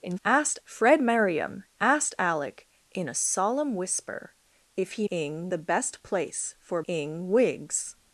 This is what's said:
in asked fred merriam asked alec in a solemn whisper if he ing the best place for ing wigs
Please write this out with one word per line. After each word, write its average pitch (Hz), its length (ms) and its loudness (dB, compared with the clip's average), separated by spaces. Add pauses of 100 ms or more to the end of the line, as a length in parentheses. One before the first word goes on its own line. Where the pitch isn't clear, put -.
in 180 220 -6
asked 277 400 2
fred 277 360 4
merriam 196 640 2 (160)
asked 277 380 2
alec 160 500 -2 (240)
in 180 160 -4
a - 60 -6
solemn 247 600 0
whisper - 600 -6 (420)
if 185 160 -2
he 208 180 -2
ing 165 440 -4
the 180 80 -2
best 170 440 -2
place - 580 -4
for 170 260 -4
ing 165 440 -4
wigs 190 680 0 (160)